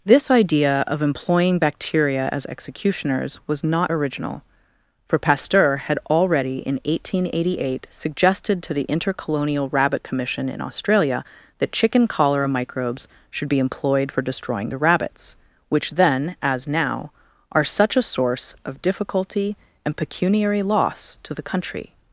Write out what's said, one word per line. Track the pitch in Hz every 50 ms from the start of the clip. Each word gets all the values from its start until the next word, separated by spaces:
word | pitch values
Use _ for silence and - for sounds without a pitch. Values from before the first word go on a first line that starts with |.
| _
This | 196 226 285 - -
idea | 262 240 214 165 156 147 147 143 139 139 -
of | - 143 143 151
employing | 143 139 - - - 175 175 175 185 180
bacteria | 170 160 147 - _ - - - 160 151 143 135 135 131 -
as | - 143 -
executioners | - - - - - 135 - - 202 190 - - 143 135 131 131 135 - - _
was | - 151 147
not | - 156 165 165 180 -
original, | 165 156 143 135 - - 165 127 123 - _ _ _ _ _ _ _ _ _ _ _ _ _
for | _ -
Pasteur | 151 - 165 143 - - - - 196 170 143 139 139 -
had | - 151 - _ -
already | 151 165 185 185 170 143 131 131 131 135
in | - 139 139 127 _
eighteen | 147 160 - - - - 185 180 170
eighty | - 165 165 180 180 -
eight | 139 135 131 131 - _
suggested | - - - 156 151 - - 180 190 - - - 202 180
to | - - 147
the | 143 - -
Intercolonial | 151 165 - - - - - - 151 147 147 151 147 143 139 131
Rabbit | 143 139 135 139 139 127
Commission | - - 135 131 123 - - - 131 131
in | - -
Australia | 135 - - - - - 214 208 165 139 123 127 - - - - - _ _ _
that | 143 -
chicken | - - - 220 - 247 240
cholera | 214 - - 151 143 143 143 139
microbes | 139 135 127 123 - - 131 127 123 123 131 - _ - _ _ _
should | - - 151 139
be | 143 135
employed | 131 131 - - - 139 139 135 135 139
for | - - 131
destroying | 135 127 - - - 120 101 104 -
the | 131 131
rabbits, | 151 160 175 165 - - _ - - - - _ _ _ _ _ _ _
which | 151 151 - -
then, | 151 160 185 160 135 131 143 175 180 _
as | - 139 131 127 131
now, | 151 143 165 151 127 117 120 - 156 _ _ _ _ _ _ _ _
are | - 156 151
such | - - - 202 220 -
a | 262 240
source | - - - 127 123 123 - - - - - _
of | - 135 135
difficulty | - 175 190 - 202 - - 190 190 _ - 208 202 202 208 _ _ _ _ _ _
and | 151 151
pecuniary | - 160 - - - - 185 202 214 208 208 208 208 196
loss | 196 214 190 127 - - - - - - -
to | - - 151
the | - -
country. | - - 185 - - - - - - _ _ _ _